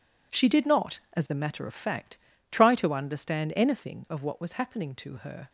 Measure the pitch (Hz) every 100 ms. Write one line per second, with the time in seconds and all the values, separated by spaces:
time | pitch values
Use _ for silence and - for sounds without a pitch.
0 | _ _ _ - 254 302 285 302 - -
1 | _ - - 139 151 - 113 - 220 135
2 | - - _ _ _ - 226 247 165 139
3 | 139 147 - 156 156 190 247 269 - -
4 | - 143 143 - 170 - 269 233 151 131
5 | 143 131 143 - 135